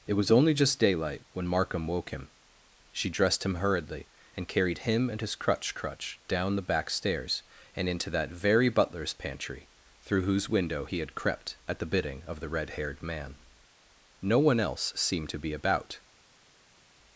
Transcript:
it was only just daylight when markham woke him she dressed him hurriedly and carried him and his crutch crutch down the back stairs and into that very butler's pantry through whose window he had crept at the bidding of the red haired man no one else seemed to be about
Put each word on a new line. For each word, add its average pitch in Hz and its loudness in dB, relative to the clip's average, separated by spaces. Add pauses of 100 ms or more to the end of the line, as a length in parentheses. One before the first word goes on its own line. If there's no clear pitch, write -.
it 104 0
was 101 4
only 143 8
just 143 4
daylight 80 2 (100)
when 90 -2
markham 90 0
woke 87 -2
him - -10 (640)
she - -4
dressed 92 2
him 95 0
hurriedly 85 -2 (280)
and 92 -6
carried 92 0
him 117 0
and 110 -6
his 107 -4
crutch - -2
crutch - -8
down 95 0
the 98 -2
back 82 -2
stairs - -2 (320)
and 92 -2
into 87 -4
that 78 -2
very 101 4
butler's 87 0
pantry - -8 (340)
through 98 2
whose 98 2
window 80 0
he 87 -4
had 78 -6
crept - -4 (100)
at 92 -4
the - -4
bidding 80 -2
of 82 -8
the 82 -8
red 76 -4
haired 73 -6
man 76 -6 (840)
no 101 4
one 135 4
else 87 -2
seemed 80 0
to 78 -8
be 76 -4
about 80 -2 (1160)